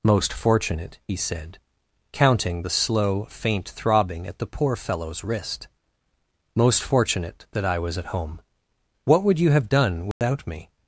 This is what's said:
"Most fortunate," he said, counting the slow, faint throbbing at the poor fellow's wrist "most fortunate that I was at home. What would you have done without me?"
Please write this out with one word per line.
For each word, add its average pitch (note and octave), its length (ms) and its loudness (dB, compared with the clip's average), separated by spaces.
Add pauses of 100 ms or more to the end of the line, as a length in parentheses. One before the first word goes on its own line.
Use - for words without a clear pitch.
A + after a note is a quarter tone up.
"Most G#2 300 4
fortunate," G#2+ 680 0
he G2 120 -4
said, E2 440 -8 (520)
counting G#2 520 2
the F2 80 -6
slow, G#2 560 -2
faint G#2+ 420 -4
throbbing G2 600 0
at F#2+ 120 -12
the G#2 80 -4
poor C#3 300 -2
fellow's E2 480 -6
wrist - 420 -6 (880)
"most A#2+ 280 4
fortunate - 680 0
that G#2 140 -4
I F2+ 140 0
was E2+ 180 -2
at - 160 -6
home. E2 280 -6 (640)
What D#3+ 180 4
would G3 180 2
you E3+ 100 4
have C#3+ 180 2
done F#2+ 380 2
without A#2+ 400 -4
me?" D#2 240 -10 (160)